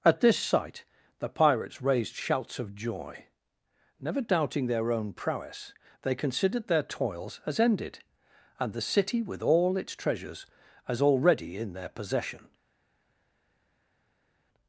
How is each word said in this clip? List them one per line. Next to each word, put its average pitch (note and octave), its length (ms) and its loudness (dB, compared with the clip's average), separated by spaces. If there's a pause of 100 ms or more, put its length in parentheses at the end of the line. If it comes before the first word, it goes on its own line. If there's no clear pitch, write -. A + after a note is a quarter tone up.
At E3 180 6
this A#3 180 6
sight - 440 -2 (360)
the C3 100 -4
pirates B2 520 2
raised B2+ 340 0
shouts - 420 -4
of G#2 160 -6
joy. G2+ 540 -6 (720)
Never F3 200 -2
doubting D#3+ 460 0
their A#2 260 0
own G#2+ 220 0
prowess, - 640 -6 (260)
they C3 140 0
considered F#3+ 500 0
their D#3+ 160 2
toils G2+ 640 -6
as D3 140 -2
ended, G3+ 400 2 (600)
and A2+ 140 -2
the A2 100 -4
city, A3 400 0
with G2 200 -6
all E3+ 340 4
its - 180 -6
treasures, F#2 520 -4 (420)
as A#2+ 140 0
already C3 560 4
in G#2 160 -6
their F#2 160 -8
possession. - 580 -6 (2250)